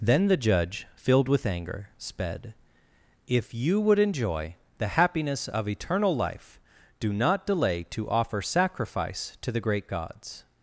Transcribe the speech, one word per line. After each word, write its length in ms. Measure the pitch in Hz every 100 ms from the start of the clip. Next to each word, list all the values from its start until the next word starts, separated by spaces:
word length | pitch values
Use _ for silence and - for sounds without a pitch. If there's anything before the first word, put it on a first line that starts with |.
Then 260 | 107 143 196
the 100 | 180
judge, 500 | 110 92 85 - -
filled 340 | - - 131 131
with 160 | 139 107
anger, 440 | 87 82 - 98 _
sped, 560 | - - 90 - 107 - _ _ _ _ _ _ -
"If 260 | 123 -
you 280 | 117 139 202
would 160 | 214 208
enjoy 580 | 208 156 107 80 78 - _ _
the 100 | 104
happiness 580 | - 180 156 151 139 -
of 220 | 110 104
eternal 480 | 104 - 185 208 139
life, 420 | 87 - - - _ - _ _
do 120 | 110
not 340 | 101 127 190 -
delay 380 | 190 110 87 87
to 180 | - 104
offer 320 | 113 120 104
sacrifice 960 | - 175 185 - 113 - 90 95 - -
to 100 | -
the 80 | 113
great 300 | 110 104 -
gods." 560 | 90 82 - - - _ _